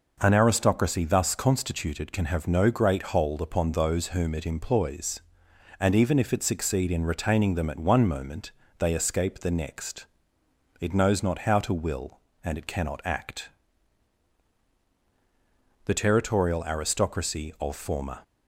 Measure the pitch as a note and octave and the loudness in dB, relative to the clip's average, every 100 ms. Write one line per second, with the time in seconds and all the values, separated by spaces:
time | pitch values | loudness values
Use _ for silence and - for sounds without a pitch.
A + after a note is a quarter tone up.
0 | _ _ G2+ G#2 A2+ A2 G#2+ - F2+ - | _ _ 4 6 6 4 2 2 -2 0
1 | E2 F#2+ F2+ - C3 C3 - - D#2 D2 | 2 2 2 0 2 2 -2 -6 -6 -6
2 | D#2+ - D#2+ E2+ F2 F2 G#2+ A#2 G#2+ F#2+ | -6 -4 -2 -2 0 4 4 4 2 2
3 | - F#2 D2+ D2+ - F#2 E2 D#2+ D#2+ E2+ | 0 0 0 -2 -2 0 0 2 0 0
4 | - F#2 E2 D#2+ E2+ D#2+ - A#2+ D2+ C#2+ | -2 -2 -2 -2 -4 -6 0 0 0 -4
5 | - - _ _ _ _ - - F#2+ G#2 | -10 -10 _ _ _ _ -20 -2 2 4
6 | A#2 D3 - B2 - A2 - G2 F2+ E2+ | 4 4 2 -2 -2 -4 -2 0 0 0
7 | E2 E2 - A2 G2+ E2+ D#2+ D#2+ D#2+ B2 | -2 -2 0 2 2 0 -2 -2 2 4
8 | G#2+ C#2 C2+ D2+ - _ _ _ E2+ D#2+ | 4 0 -6 -12 -14 _ _ _ 0 0
9 | - F#2+ F#2 - F2+ E2+ D2 - - - | -2 -2 -2 -2 -2 -2 -4 -10 -14 -14
10 | - _ _ _ _ _ _ _ F2 F#2+ | -20 _ _ _ _ _ _ _ -2 2
11 | F#2+ G2+ G2 F2 - G#2 - F2 D#2+ C2+ | 4 2 0 -2 0 0 0 -2 -2 -4
12 | C2 _ _ _ E2+ D#2 - - D#2 C#2+ | -8 _ _ _ -6 -6 -6 -4 -4 -4
13 | F2+ C#2+ - - - _ _ _ _ _ | -6 -6 -8 -16 -16 _ _ _ _ _
14 | _ _ _ _ _ _ _ _ _ _ | _ _ _ _ _ _ _ _ _ _
15 | _ _ _ _ _ _ _ _ - F#2+ | _ _ _ _ _ _ _ _ -4 0
16 | G#2+ A2 - G#2 F2 E2 E2 D#2 D#2 - | 4 2 2 0 2 0 -2 -4 -4 0
17 | F#2+ - - D#2+ D#2 - D2 C#2+ - D2 | 0 0 -6 -6 -10 -6 -6 -6 -6 -4
18 | C#2 B1+ _ _ | -6 -10 _ _